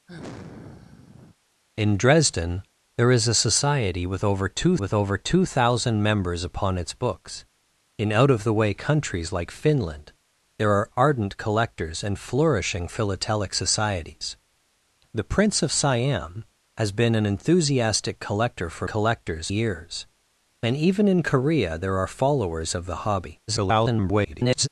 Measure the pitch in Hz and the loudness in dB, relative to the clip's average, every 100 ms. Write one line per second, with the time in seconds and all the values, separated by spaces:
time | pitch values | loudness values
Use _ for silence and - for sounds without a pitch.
0 | _ 170 120 113 - - - - - - | _ -16 -14 -14 -16 -16 -18 -20 -20 -20
1 | - - - _ _ _ _ - 104 101 | -20 -20 -20 _ _ _ _ 0 2 4
2 | 123 160 139 - 85 90 - _ _ - | 6 6 4 -2 -4 -6 -8 _ _ 0
3 | 120 123 110 107 117 - 143 143 101 87 | 4 4 2 0 2 0 0 0 0 -2
4 | 90 95 104 98 95 - - 92 98 107 | -4 -2 0 0 -2 0 0 2 0 0
5 | 101 98 - 180 180 - 120 120 123 107 | 0 -2 0 0 2 2 2 2 2 2
6 | 104 107 90 85 87 - 98 92 85 - | 2 2 0 -4 -6 -2 -2 -2 -6 -4
7 | 123 92 - - - _ _ _ _ - | -6 -6 -14 -18 -18 _ _ _ _ -4
8 | 107 107 139 117 110 107 107 98 - 151 | 0 4 4 4 2 2 0 0 0 0
9 | - 87 82 90 87 - 151 147 85 76 | 0 -6 -4 -4 -6 -2 0 2 -2 -8
10 | - _ _ _ _ - 107 101 110 - | -18 _ _ _ _ -2 2 2 0 2
11 | 139 131 98 - 110 107 117 - 80 80 | 2 2 -2 -2 0 0 0 -4 -8 -6
12 | 104 98 - 123 160 110 - 98 87 - | -6 -6 -2 0 2 2 -2 -4 -6 -4
13 | 104 95 - 107 101 - 92 - 107 92 | -2 -2 -2 -2 -2 -4 -2 0 0 -2
14 | 80 - - - _ _ _ _ _ _ | -6 -12 -12 -12 _ _ _ _ _ _
15 | _ 110 - - 208 - 156 - 143 120 | _ -6 -2 2 2 2 -2 0 0 0
16 | 131 110 76 95 - _ _ - 110 101 | 0 -2 -6 -14 -18 _ _ -4 -4 0
17 | 117 110 104 101 - 180 143 131 110 101 | 2 2 2 0 2 2 4 0 0 -2
18 | - - - 104 120 - 85 - 90 110 | -4 -8 -4 -2 -2 -2 -8 -6 -4 0
19 | 110 117 - 80 82 101 113 85 85 - | 0 -2 -6 -8 -4 -2 -2 -4 -10 -14
20 | - _ _ _ _ _ 117 139 170 190 | -14 _ _ _ _ _ -4 2 2 4
21 | 208 180 151 135 135 160 90 82 95 95 | 4 4 2 2 2 2 0 -2 -2 -2
22 | 92 - 131 143 92 82 80 90 87 82 | -2 0 0 0 -2 -4 -4 -6 -6 -6
23 | 110 98 82 - - 110 95 110 113 113 | -2 -2 -4 -16 -6 -2 2 2 4 2
24 | 92 104 101 - 123 127 - | 2 2 0 0 0 2 0